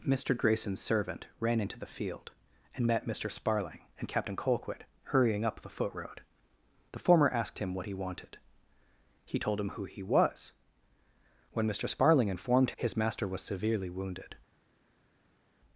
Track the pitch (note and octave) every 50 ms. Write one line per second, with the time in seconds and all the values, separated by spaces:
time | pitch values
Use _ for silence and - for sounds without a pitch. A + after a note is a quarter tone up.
0 | - - C3+ B2+ - - C3 A#2 - A2+ A2 G#2+ - G#2 F#2+ - - - A2+ G#2+
1 | G2+ - E2+ - - - _ _ A2+ A#2 A#2+ A2+ G#2 G2 - A#2+ G2+ - - -
2 | A2 F#2+ E2+ - - - - _ _ _ _ _ _ _ - - A#2+ A#2 A#2 A2+
3 | - A#2 G#2+ - - G#2 - - - A2+ A2 G#2+ F#2+ D#2+ - - - _ _ -
4 | A#2 - - A#2 - - G2+ - - C3 B2 A2+ - - - - - _ _ _
5 | _ - - C3+ B2+ A#2 G#2 G2+ A2 A2+ - - - G2 - - A#2+ G2+ - F2+
6 | E2 - - - - _ _ _ _ _ _ _ _ _ _ _ _ _ - -
7 | - - F3 E3 D3 - - A#2+ A2 - - - G#2+ F#2 F#2 F#2+ F2+ G#2 G2 F#2+
8 | F#2+ F#2 F2+ - - - - - _ - _ _ _ _ _ _ _ _ _ _
9 | _ _ _ _ _ - - C3 - A2+ G#2 G2+ G2+ G2 - - G2 F#2 - G#2
10 | F#2+ G2 B2 D#3+ F3+ - - - - - - _ _ _ _ _ _ _ _ _
11 | _ _ _ _ _ _ _ _ _ _ - A#2 A2 A2 G2+ - - A2+ - -
12 | C3 D3+ E3 C#3 A2+ G2+ F#2+ F2+ - - B2 C3 C3 B2 - - - A2 - A2
13 | A2 A2+ - - A2 F#2+ F#2+ F#2 - - G#2 F#2 G#2 A2 A2+ G2+ F#2+ F2+ F2 F#2
14 | F#2+ F#2+ F2+ - - - - - - _ _ _ _ _ _ _ _ _ _ _
15 | _ _ _ _ _ _ _ _ _ _ _ _ _ _ _